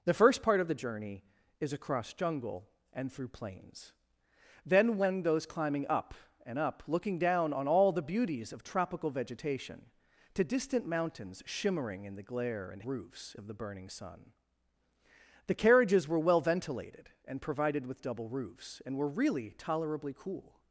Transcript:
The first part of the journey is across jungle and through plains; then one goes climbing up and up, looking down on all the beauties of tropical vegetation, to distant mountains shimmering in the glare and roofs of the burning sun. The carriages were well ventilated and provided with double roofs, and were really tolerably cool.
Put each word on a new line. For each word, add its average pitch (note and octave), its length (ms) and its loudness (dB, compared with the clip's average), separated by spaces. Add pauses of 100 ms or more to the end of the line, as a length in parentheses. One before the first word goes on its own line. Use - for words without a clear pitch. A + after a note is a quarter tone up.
The F3 120 4
first B3+ 260 8
part G#3 180 4
of F3+ 80 2
the D#3+ 80 0
journey G#2+ 480 -6 (360)
is C#3+ 140 -4
across C3+ 400 -4
jungle A#2 540 -4 (240)
and C3 220 -6
through C3 140 -8
plains; - 680 -14 (720)
then G#3 320 6
one F#3+ 240 2
goes D#3+ 240 4
climbing C#3+ 440 -2
up D3 260 0 (280)
and B2 140 -8
up, C#3+ 300 -2
looking F3 320 -2
down E3+ 340 2
on C3+ 140 -2
all F#3 240 8
the E3+ 100 0
beauties D#3+ 500 -2
of - 120 -14
tropical F3 480 -2
vegetation, B2+ 800 -6 (420)
to G3 100 0
distant B3 440 0
mountains D#3+ 580 -4
shimmering A#2+ 600 -2
in G2 100 -10
the G2 100 -10
glare A#2+ 460 -4
and G2 100 -12
roofs - 560 -8
of G#2 100 -14
the A2 60 -10
burning G2+ 340 -8
sun. F#2 460 -16 (1120)
The F#3+ 80 0
carriages G#3 520 6
were D#3+ 140 2
well E3+ 220 6
ventilated E3 680 -4 (120)
and C3+ 160 -8
provided D3 460 -2
with B2+ 160 -10
double A#2 260 -6
roofs, A#2 560 -10
and C3+ 140 -6
were D3 100 0
really D#3 440 -2
tolerably D3+ 640 -4
cool. - 460 -10 (100)